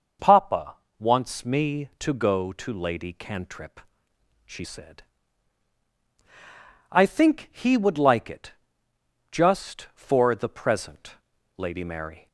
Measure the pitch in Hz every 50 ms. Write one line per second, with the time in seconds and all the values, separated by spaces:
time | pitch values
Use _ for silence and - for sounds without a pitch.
0 | _ _ _ _ - - 202 196 - - - 85 76 69 - _ _ _ _ _
1 | 107 113 120 127 123 - - - - 123 131 147 156 147 143 147 143 135 _ _
2 | - 160 143 117 117 104 98 95 92 92 95 - - 131 117 92 87 87 85 82
3 | 87 90 85 _ - - 107 92 90 _ - - 80 78 _ - _ _ _ _
4 | _ _ _ _ _ _ _ _ _ _ - - 85 - - - 76 80 76 -
5 | _ _ _ _ _ _ _ _ _ _ _ _ _ _ _ _ _ _ _ _
6 | _ _ _ _ _ _ - - - - - - - - - _ _ _ - 175
7 | 196 190 - - 320 311 294 - - _ _ - - 247 262 240 196 202 165 147
8 | 147 135 123 110 - - - - - - _ _ _ _ _ _ _ _ _ _
9 | _ _ _ _ _ _ - - 165 180 196 - - - - - - _ _ _
10 | - - 139 127 123 123 117 101 - 113 _ - - 131 110 98 - - 73 _
11 | - - - _ _ _ _ _ _ _ _ - 95 87 85 90 90 85 82 80
12 | 78 78 80 - _ _